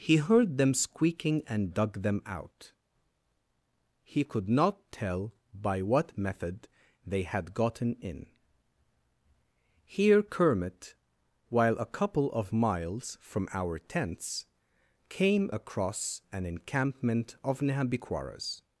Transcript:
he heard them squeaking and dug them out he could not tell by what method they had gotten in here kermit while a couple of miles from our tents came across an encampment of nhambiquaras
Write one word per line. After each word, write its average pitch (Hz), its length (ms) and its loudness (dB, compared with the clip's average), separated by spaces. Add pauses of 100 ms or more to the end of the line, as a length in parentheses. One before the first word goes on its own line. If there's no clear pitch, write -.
he 160 140 4
heard 180 400 4
them 135 160 4
squeaking 156 720 0
and 101 300 -2
dug 104 260 0
them 101 240 0
out - 460 -12 (1300)
he - 220 -2
could 101 260 -4
not 156 420 2
tell 95 400 -4 (220)
by 98 300 -2
what 127 340 0
method 95 500 -6 (380)
they 95 160 -2
had 92 320 -4
gotten 117 480 -2
in 85 240 -10 (1600)
here 208 380 4
kermit 127 720 0 (540)
while 117 280 4
a 117 80 -2
couple 151 460 0
of 107 200 -2
miles 104 720 0
from - 320 -4
our 90 240 -2
tents - 720 -6 (600)
came 196 460 2
across - 760 -4
an 92 160 -4
encampment 117 960 -2
of 135 180 -2
nhambiquaras 123 1000 -4 (180)